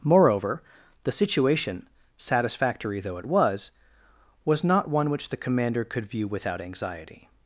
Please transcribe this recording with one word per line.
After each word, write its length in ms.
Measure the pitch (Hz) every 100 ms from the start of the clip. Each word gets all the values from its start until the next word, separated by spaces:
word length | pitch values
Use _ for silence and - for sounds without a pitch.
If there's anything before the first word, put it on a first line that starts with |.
Moreover, 580 | 143 180 156 104 98 - _ - _ _
the 80 | -
situation, 760 | - 202 - 131 156 - 92 - _ _ _
satisfactory 840 | - 123 120 - 131 - 110 101
though 160 | 95 90
it 80 |
was, 460 | 113 190 127 101 - _ _ _ _ _ _ _
was 180 | - 151
not 260 | 175 185 156
one 200 | 147 147
which 200 | 143 -
the 80 | 127
commander 460 | - 123 120 117
could 220 | 113 127
view 220 | 104 113 104
without 340 | 101 101 90
anxiety. 680 | 90 92 95 85 80 - _ _